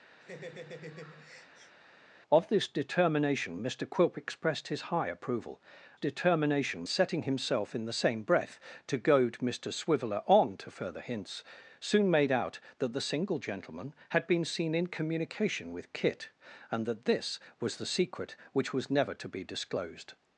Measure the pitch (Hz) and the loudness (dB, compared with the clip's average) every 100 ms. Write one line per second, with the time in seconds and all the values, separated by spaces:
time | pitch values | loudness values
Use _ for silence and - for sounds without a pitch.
0 | - - - 165 175 165 156 160 160 170 | -20 -20 -16 -12 -12 -12 -14 -14 -14 -14
1 | 147 - - - - - - - - - | -16 -18 -20 -20 -20 -20 -20 -20 -20 -20
2 | - - _ 156 - 202 - 156 135 - | -20 -20 _ 4 4 0 0 -4 -2 2
3 | 175 151 147 135 - 85 123 - - - | 4 4 2 0 -2 -4 -6 -4 -4 2
4 | 175 - - - 165 143 - 147 - 170 | 2 2 -10 -2 -2 -2 -6 -8 -2 -2
5 | 104 85 - 120 76 65 - - - - | -2 -4 -4 -4 -4 -14 -18 -20 -20 -6
6 | 151 - 180 165 147 143 131 - 127 - | -4 0 2 4 4 2 0 -4 -4 0
7 | 180 165 127 131 - 127 104 120 110 113 | 2 0 -2 -2 0 -2 -2 -6 -6 0
8 | 160 110 104 170 - - - - - 131 | 0 0 2 2 0 -12 -18 -18 -4 0
9 | 160 139 123 - 123 117 - - - 143 | 6 6 6 2 -4 -2 -6 -6 0 0
10 | 117 104 - 208 135 95 - - 98 82 | 2 -4 6 6 6 -2 -14 -8 -8 -8
11 | - 117 90 - - - - - - 208 | -6 -6 -6 -12 -14 -20 -20 -12 2 4
12 | 196 160 139 127 90 - - _ 123 127 | 6 6 6 2 0 -6 -20 _ -4 -2
13 | - 147 202 156 - 101 - 80 123 - | -2 -2 0 -2 -4 -6 -8 -10 -10 -14
14 | - 165 - 170 156 - 165 160 180 - | 0 0 4 0 2 -2 0 0 -2 -2
15 | 160 160 160 - 208 - 170 175 - - | -2 -2 -4 -2 -2 -2 -6 -10 -10 0
16 | 165 - - _ - - - 113 110 107 | 0 0 -14 _ -20 -20 -6 -2 -2 -2
17 | - 220 - - - _ 117 - 113 - | 0 0 0 -10 -12 _ -4 -4 -4 0
18 | - - 92 - - 135 127 135 - 139 | 0 -2 -10 -12 -2 -2 0 -2 0 2
19 | 113 87 101 95 87 98 - 110 85 85 | 2 -2 -8 -8 -8 -8 -4 -4 -4 -10
20 | - - _ | -18 -20 _